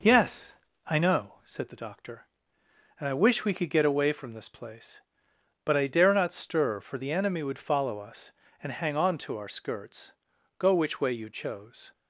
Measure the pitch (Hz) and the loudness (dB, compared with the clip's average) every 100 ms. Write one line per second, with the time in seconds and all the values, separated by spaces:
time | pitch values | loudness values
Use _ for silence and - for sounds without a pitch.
0 | 208 247 170 - - - _ _ - 156 | 8 6 4 -4 -14 -20 _ _ -2 2
1 | 175 156 101 - - - 131 117 110 104 | 4 2 -2 -20 -14 -8 -8 -8 -12 -12
2 | - 113 _ _ _ _ _ _ _ _ | -14 -16 _ _ _ _ _ _ _ _
3 | 143 135 220 233 214 185 165 160 147 143 | -4 4 4 4 -2 -2 0 4 4 4
4 | 143 147 123 110 - - 117 113 - - | 0 0 -10 -12 -14 -14 -16 -14 -18 -18
5 | _ _ _ _ _ _ - 147 139 165 | _ _ _ _ _ _ 0 2 2 6
6 | 190 202 175 - - 165 135 104 - 127 | 6 6 0 -4 -2 0 0 -2 -6 -8
7 | 135 165 202 175 143 131 - 143 135 104 | -4 -2 -2 -2 -4 -8 -2 0 0 -4
8 | 104 - - _ _ _ 143 127 160 147 | -10 -16 -18 _ _ _ -10 -4 -2 0
9 | 185 165 - 110 104 - - 110 101 - | 0 0 -6 -8 -8 -8 -6 -8 -8 -14
10 | - _ _ _ _ _ 185 185 156 - | -16 _ _ _ _ _ 2 4 2 0
11 | 135 120 107 - 139 104 107 - - _ | -2 -2 -8 -8 -8 -8 -12 -18 -20 _